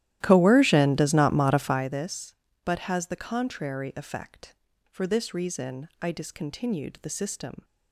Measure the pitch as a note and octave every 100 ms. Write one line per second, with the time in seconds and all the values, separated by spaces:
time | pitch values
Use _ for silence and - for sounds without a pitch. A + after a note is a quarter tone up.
0 | _ _ - F#3 F3+ B3+ C#4 D3+ C#3+ C#3
1 | C#3+ D#3 C#3+ C#3+ C#3 C#3+ - C3 C3 C#3
2 | E3+ - - _ _ _ - F3 - F3+
3 | E3+ F3+ - A#3+ B3+ - D3 C3+ C3+ C3+
4 | - - - _ - _ _ _ _ -
5 | F#3 A3 - F3 F3+ F3 C3 C3 D#3 _
6 | F3 E3 D#3 - D3 - B3 F3+ B2+ -
7 | D#3 - G#3 - C3+ - _ _ _